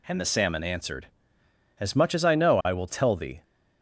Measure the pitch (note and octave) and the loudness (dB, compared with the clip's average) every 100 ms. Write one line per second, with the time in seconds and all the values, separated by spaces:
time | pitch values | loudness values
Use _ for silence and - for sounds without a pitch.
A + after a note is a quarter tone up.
0 | - F#3 - A2+ F#2+ D#2+ E2+ F2+ - C2+ | -6 -6 -2 0 0 0 -4 -6 -8 -10
1 | - _ _ _ _ _ _ _ G#2 C3+ | -12 _ _ _ _ _ _ _ -2 2
2 | E3+ E3+ E3+ D#3 E3+ A#2 F#2 F2+ F#2 - | 2 2 2 4 4 4 2 -2 -4 0
3 | B2+ F#2 C#2 C2 _ _ _ _ | 0 0 -4 -12 _ _ _ _